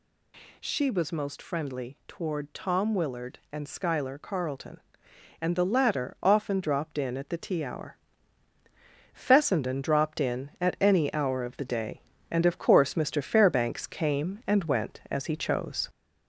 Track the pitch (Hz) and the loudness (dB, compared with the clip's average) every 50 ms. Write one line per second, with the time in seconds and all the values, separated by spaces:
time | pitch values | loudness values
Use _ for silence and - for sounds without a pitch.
0 | _ _ _ _ _ _ _ - - - - _ - - - - 285 269 208 185 | _ _ _ _ _ _ _ -20 -20 -20 -20 _ -10 -8 -4 -2 -2 0 0 0
1 | 165 - 170 156 143 143 - - - - - 165 151 139 131 127 123 123 - _ | -2 -2 -2 -4 -4 -4 -6 -12 -10 -6 -4 -4 -2 -2 -4 -6 -8 -8 -10 _
2 | _ - - - 175 156 151 147 147 - _ - - 190 180 185 208 220 220 190 | _ -20 -8 -6 -4 -2 -2 -4 -6 -8 _ -8 -2 0 0 2 2 0 0 0
3 | 165 139 123 123 123 127 - - _ _ - 151 147 - - - - 175 165 156 | 0 -2 -4 -6 -8 -10 -10 -14 _ _ -8 -8 -8 -8 -8 -4 -2 0 0 0
4 | 139 131 135 147 - - 202 185 175 156 139 - - - - - _ _ _ _ | -2 -4 -6 -10 -10 -6 -4 -4 -2 -4 -4 -6 -10 -14 -16 -16 _ _ _ _
5 | _ - - - - - - _ 160 165 175 175 180 185 220 262 269 240 185 139 | _ -20 -20 -20 -20 -20 -12 _ -2 -2 0 0 0 2 2 2 2 2 0 0
6 | 127 - - _ - 190 208 214 - - 196 190 175 151 143 139 156 _ _ 147 | -4 -6 -8 _ 4 4 4 4 2 0 -2 -2 0 0 0 0 -2 _ _ -4
7 | 139 127 123 135 139 _ 170 165 - - 185 165 147 127 - - - - - _ | -2 -2 -2 -4 -4 _ -6 -6 -4 -4 -4 -4 -4 -4 -6 -8 -10 -12 -16 _
8 | _ _ _ _ _ _ _ _ _ _ _ _ _ _ _ _ - - - - | _ _ _ _ _ _ _ _ _ _ _ _ _ _ _ _ -20 -20 -20 -20
9 | - _ _ - - - 254 302 294 - 196 160 127 127 131 139 139 - 156 151 | -20 _ _ -20 4 6 6 6 6 4 0 0 0 0 -2 -2 0 2 4 4
10 | 156 156 _ - 143 123 120 127 135 147 - _ 180 180 - _ - 202 196 175 | 2 0 _ -2 0 0 0 -2 -6 -10 -6 _ 0 0 0 _ 4 4 6 4
11 | 151 135 - 151 147 131 131 131 123 123 - - 135 123 123 113 110 110 - - | 4 2 0 0 0 0 0 -2 -4 -6 -4 -6 -4 -2 -2 -2 -2 -4 -8 -10
12 | _ _ _ _ _ _ - 170 165 175 - _ - - 208 160 135 - - 170 | _ _ _ _ _ _ -2 2 2 2 0 _ 4 6 6 6 6 4 0 -2
13 | 156 - - 147 - - - 220 214 180 160 131 120 120 - - - - - - | -2 0 -2 -4 -4 2 4 6 6 6 4 2 0 0 -4 -8 -10 -12 -6 -2
14 | 170 151 143 139 151 180 196 214 - - 208 202 170 156 135 110 110 - - - | 0 0 0 0 -2 -4 -6 -8 -2 0 0 0 2 2 0 0 0 -2 -8 -16
15 | - - - 139 - - 143 - - - - 52 - - 143 - - - _ _ | -8 -4 -4 -4 -2 -4 -6 -4 -2 -2 -2 -2 -2 -4 -6 -8 -8 -8 _ _
16 | _ _ _ _ _ | _ _ _ _ _